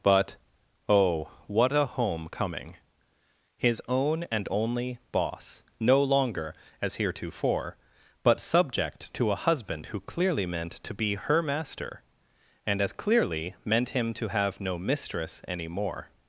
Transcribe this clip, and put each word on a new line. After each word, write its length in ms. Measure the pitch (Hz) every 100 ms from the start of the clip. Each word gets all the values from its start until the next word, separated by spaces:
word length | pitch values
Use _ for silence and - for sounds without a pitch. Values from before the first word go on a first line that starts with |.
But, 340 | 98 98 98 - _ _ _ _ -
oh, 400 | 101 92 82 78 - -
what 240 | 104 123
a 140 | 147
home 420 | 139 - 110 82 80
coming! 480 | - 92 80 80 - _ _ _ _ _ _ _ _
His 240 | 123 113 -
own 360 | 127 143 160 170
and 180 | 110 95
only 500 | 101 113 120 123 120 _
"boss" 520 | 95 82 - - - _ _
no 220 | 110 135
longer, 540 | 139 139 131 92 78 - - _
as 140 | 101 -
heretofore, 800 | 101 - 82 - 135 90 64 - _ _ _ _
but 160 | 123 117
subject 760 | - 175 165 - 78 - - -
to 160 | 113
a 40 | 98
husband 520 | - 151 104 78 78
who 120 | 101
clearly 460 | - - 185 131 90
meant 260 | 85 85 -
to 100 | -
be 220 | 98 107 101
her 260 | - 156
master, 640 | 160 143 156 - 69 - _ _ _ _ _ _ -
and 160 | 101
as 120 | 101
clearly 640 | - - 233 120 80 82 - 104
meant 240 | 113 123
him 240 | 131 117
to 140 | 113 107
have 320 | 107 101 -
no 160 | 95 87
mistress 640 | 98 147 - 90 80 - -
any 200 | 87 82
more. 420 | 87 101 76 - _